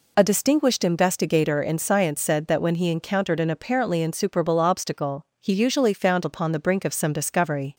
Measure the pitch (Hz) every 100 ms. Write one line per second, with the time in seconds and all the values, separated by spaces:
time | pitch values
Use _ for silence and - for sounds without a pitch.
0 | _ - 196 196 - 302 269 - 180 165
1 | 185 - 160 160 156 147 139 160 - 202
2 | 175 147 - 151 156 160 170 170 180 165
3 | - 196 190 160 160 160 - 254 233 170
4 | 165 - 196 180 165 165 165 185 - -
5 | 143 143 _ _ - 190 247 285 240 196
6 | 190 180 165 - 160 160 180 190 156 -
7 | 160 151 - 185 165 147 139